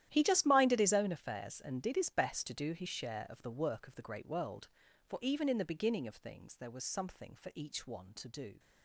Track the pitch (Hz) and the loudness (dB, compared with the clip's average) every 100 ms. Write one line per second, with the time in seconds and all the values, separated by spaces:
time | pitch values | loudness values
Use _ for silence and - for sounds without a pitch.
0 | _ 302 302 370 285 269 262 233 202 202 | _ 4 6 4 8 8 8 6 6 6
1 | 208 170 - 104 101 - - 127 139 135 | 2 -2 -4 -6 -6 -10 -4 -2 0 0
2 | - - 127 - - 120 147 165 180 - | 2 2 2 -2 -6 -4 -4 -4 -6 -4
3 | 123 107 113 113 123 120 156 107 - 120 | -4 -4 -6 -8 -8 -2 0 -2 -8 -14
4 | - 104 - 165 123 98 - _ - _ | -8 -10 -4 -4 -2 -6 -14 _ -20 _
5 | _ - 254 294 285 240 175 156 220 214 | _ -4 -2 0 2 2 0 0 0 0
6 | 120 - 113 107 104 - 120 127 - - | -4 -8 -12 -12 -16 -12 -10 -8 -6 -4
7 | 185 - - - - - 147 - - 110 | -6 -10 -16 -14 -12 -10 -8 -8 -8 -10
8 | 92 113 123 147 113 98 _ _ | -10 -14 -12 -10 -10 -12 _ _